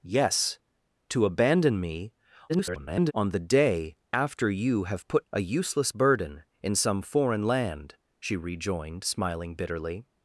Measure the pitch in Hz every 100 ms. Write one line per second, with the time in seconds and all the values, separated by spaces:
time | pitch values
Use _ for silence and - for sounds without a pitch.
0 | 90 117 127 - - - _ _ _ _
1 | _ 120 104 85 120 175 156 101 87 80
2 | 104 _ _ - - 165 196 - 143 -
3 | 170 110 101 90 85 131 147 85 80 -
4 | _ 120 143 - 110 98 123 113 90 98
5 | - 151 _ 104 92 139 - - 135 107
6 | 135 123 80 73 - _ 90 101 117 98
7 | - 147 131 107 104 131 110 73 71 -
8 | _ _ - 98 85 87 98 87 78 87
9 | - - 92 85 85 82 87 82 82 92
10 | - _